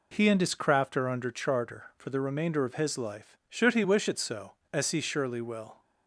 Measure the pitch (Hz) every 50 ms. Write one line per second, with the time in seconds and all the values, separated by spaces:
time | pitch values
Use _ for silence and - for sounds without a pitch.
0 | _ _ - - 208 208 208 185 180 165 - - - - 147 135 135 - - 139
1 | 131 127 127 123 120 123 - - - 151 135 123 120 - - 107 - - _ _
2 | - 135 123 135 135 135 139 147 165 170 156 151 131 120 - - 156 143 - 139
3 | 120 107 104 107 - - - _ _ _ - - 233 247 226 233 208 180 196 208
4 | - - 156 - - - 117 104 95 98 _ _ _ _ - 147 135 - - 160
5 | 131 - - 156 135 127 120 120 117 117 117 113 110 110 - _ _ _ _ _
6 | _